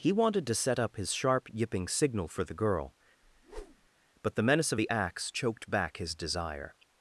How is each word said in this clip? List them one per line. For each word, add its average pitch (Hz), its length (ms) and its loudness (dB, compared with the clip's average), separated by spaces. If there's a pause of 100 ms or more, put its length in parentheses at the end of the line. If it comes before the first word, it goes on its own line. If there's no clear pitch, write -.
He 156 100 4
wanted 202 360 2
to 113 80 0
set 127 240 0
up 113 160 0
his 92 180 -4
sharp 131 400 2
yipping 107 340 -2
signal 113 400 0
for 92 160 -4
the 82 120 -6
girl, 85 400 0 (1300)
but - 140 -2
the 110 60 2
menace 147 300 4
of 110 80 0
the 107 120 2
axe 101 420 -2
choked - 400 -4
back 92 280 0
his 82 180 -6
desire. 78 580 -6 (260)